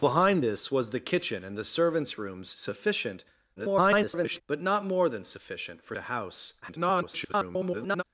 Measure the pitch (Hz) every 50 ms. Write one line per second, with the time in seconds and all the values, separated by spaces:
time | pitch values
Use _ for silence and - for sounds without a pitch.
0 | 147 135 123 165 180 196 202 175 131 113 104 - - - 135 131 120 107 113 123
1 | - - - - - - 113 92 90 95 101 107 107 - - 160 170 170 160 165
2 | 147 - - - 104 98 92 92 92 - - - - - 92 - - 214 202 -
3 | - 113 95 90 - _ _ _ _ _ _ 190 214 202 196 196 180 196 202 208
4 | 208 202 - 170 170 151 - - _ - 147 156 175 190 202 208 196 190 185 185
5 | 180 160 120 101 90 - - - - - 95 87 - - 85 82 _ - 110 98
6 | 90 104 123 120 104 90 - - - - - _ - - - 160 175 180 190 180
7 | 180 - - - - - - 202 190 180 175 185 185 180 175 202 120 185 202 185
8 | 180 _